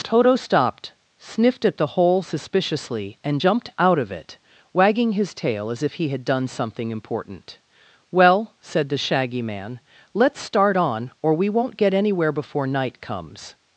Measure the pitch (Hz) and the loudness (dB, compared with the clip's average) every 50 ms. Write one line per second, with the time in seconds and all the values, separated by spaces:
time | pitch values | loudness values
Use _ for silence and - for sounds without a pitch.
0 | - - 226 233 233 254 262 240 - - 202 156 131 113 - - - - _ _ | -4 2 2 4 4 4 2 2 0 2 2 2 2 2 -2 -6 -20 -20 _ _
1 | _ _ _ _ - - - - 226 247 254 - - 202 - - 160 143 - 190 | _ _ _ _ -20 -8 -2 2 2 2 2 2 -2 -2 0 0 -4 -2 0 2
2 | 175 175 180 190 170 - - 151 - - - 190 180 - 165 143 - - 127 110 | 2 4 2 0 -2 -4 -8 -8 -6 -2 -2 -2 -2 -2 -6 -6 -6 -6 -6 -6
3 | 101 98 110 _ - 147 147 139 175 180 208 240 - - _ - 175 185 180 151 | -6 -8 -12 _ -4 -2 -2 2 2 2 0 0 -4 -8 _ 0 2 2 4 2
4 | 120 95 95 82 - - - _ _ _ _ _ _ _ _ 175 185 208 214 233 | 0 -4 -8 -12 -12 -16 -20 _ _ _ _ _ _ _ _ 4 4 4 4 2
5 | 240 226 208 196 208 170 - - - 143 110 104 104 110 120 117 147 143 - - | 0 0 0 -2 -2 -4 -4 -4 -2 -2 -2 -2 -4 -6 -4 -4 -4 -4 -2 -4
6 | 170 139 139 131 123 143 135 131 131 127 - - 127 110 - - 117 113 113 110 | -4 -4 -4 -4 -2 -2 0 0 -2 -4 -4 -6 -6 -6 -4 -6 -6 -6 -6 -8
7 | - - 120 107 - - 98 82 _ - - _ _ _ _ _ _ _ _ _ | -6 -6 -6 -6 -6 -8 -16 -16 _ -20 -20 _ _ _ _ _ _ _ _ _
8 | _ _ - 180 180 180 185 202 226 - _ _ _ - - 165 147 139 143 131 | _ _ 4 6 8 8 6 4 0 -6 _ _ _ -2 -2 -2 0 0 -2 -4
9 | - - 165 139 131 123 120 123 117 113 104 98 95 110 127 120 _ _ _ - | -2 -2 0 0 0 -2 -4 -6 -6 -6 -6 -8 -10 -12 -14 -14 _ _ _ -20
10 | _ _ _ 190 240 294 - - - - - 214 196 208 190 185 175 143 113 110 | _ _ _ 2 2 2 0 -4 -14 -2 0 2 2 4 4 2 2 0 0 -2
11 | 120 131 _ _ - 156 156 160 196 208 202 233 240 254 - - 214 196 185 196 | -6 -8 _ _ 0 0 2 2 2 0 0 0 -2 -2 -2 0 0 2 2 2
12 | 208 214 196 175 160 156 143 147 135 - - 147 139 131 139 135 131 123 - _ | 2 2 0 2 0 0 0 -2 -8 -4 -4 -4 -2 0 -2 -2 -2 -4 -6 _
13 | - - 110 92 82 73 98 - - - - _ _ _ _ | -10 -10 -8 -8 -10 -12 -16 -18 -20 -20 -20 _ _ _ _